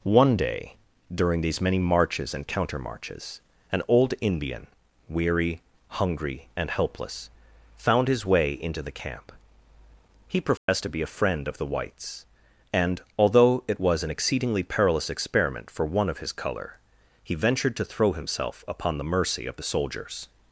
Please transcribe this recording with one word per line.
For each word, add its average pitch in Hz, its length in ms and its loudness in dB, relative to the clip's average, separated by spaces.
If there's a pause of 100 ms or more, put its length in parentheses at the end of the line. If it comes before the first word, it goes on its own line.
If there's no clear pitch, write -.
"One 131 320 6
day, 58 420 -4 (360)
during 85 280 2
these 80 200 -2
many 92 160 2
marches 87 560 2
and 71 140 -8
countermarches, - 920 -8 (320)
an 92 160 -2
old 127 320 4
Indian, 71 480 -2 (400)
weary, 85 540 0 (280)
hungry, 76 680 -4
and 85 160 -4
helpless, - 580 -4 (460)
found 123 320 2
his 123 180 -2
way 85 280 4
into 78 280 -6
the 71 100 -8
camp. - 400 -12 (960)
He 185 140 -2
professed - 440 0
to 87 60 -4
be 78 120 -4
a - 160 -6
friend 85 320 2
of - 80 -10
the 80 80 -4
whites; - 600 -8 (460)
and, 90 300 0 (160)
although 120 480 6
it - 140 -2
was 87 240 2
an 78 80 -4
exceedingly 120 500 0
perilous 87 480 2
experiment 69 580 -2
for - 180 -2
one 92 240 0
of 76 100 -6
his - 120 -8
colour, 57 460 -8 (460)
he 90 100 -4
ventured 117 440 0
to 101 60 -2
throw 104 280 2
himself 76 560 -6
upon 80 300 -2
the 71 120 -4
mercy 85 380 -2
of 65 80 -10
the - 100 -12
soldiers. - 600 -4 (240)